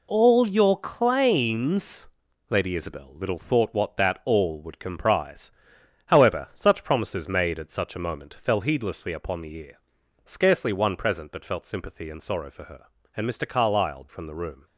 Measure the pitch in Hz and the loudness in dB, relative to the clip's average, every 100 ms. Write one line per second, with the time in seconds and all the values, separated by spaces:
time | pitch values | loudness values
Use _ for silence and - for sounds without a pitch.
0 | _ 214 240 240 233 202 202 196 - - | _ 4 6 6 4 4 4 4 -4 0
1 | 240 262 262 175 117 113 131 196 - - | 2 4 4 4 2 0 0 0 -2 -8
2 | - _ _ _ _ 104 92 87 87 69 | -12 _ _ _ _ 0 0 -4 -6 -12
3 | 69 67 95 87 - 123 110 104 101 - | -16 -10 -6 -6 0 0 2 0 -2 0
4 | 98 - - 107 90 78 80 - 95 87 | 0 0 0 2 2 -4 -14 -12 -10 -2
5 | 113 95 71 71 - _ _ _ _ _ | 2 2 0 -12 -14 _ _ _ _ _
6 | _ 156 120 80 71 - 202 196 - 131 | _ 6 6 4 -10 0 0 0 0 -2
7 | 104 95 78 92 87 80 78 - 87 90 | 0 -6 -2 0 0 -2 -6 -6 -6 -6
8 | 85 73 71 - - 107 110 156 104 - | -6 -8 -12 -8 0 0 0 -2 -4 -6
9 | - 80 - 85 80 80 71 - _ _ | -8 -8 -8 -8 -8 -12 -14 -20 _ _
10 | _ _ - - 190 180 120 95 104 90 | _ _ -16 0 2 2 0 0 0 0
11 | 113 82 76 80 - 90 - 98 - _ | -2 -4 -8 -14 -8 -8 -6 -8 -10 _
12 | 80 78 - 92 71 - 78 73 - _ | -12 -10 -6 -6 -6 -16 -18 -20 -20 _
13 | _ - 110 117 - 127 113 104 87 67 | _ -6 -6 -4 -4 0 2 2 0 -4
14 | 71 - 80 78 85 71 78 | -16 -12 -10 -6 -8 -8 _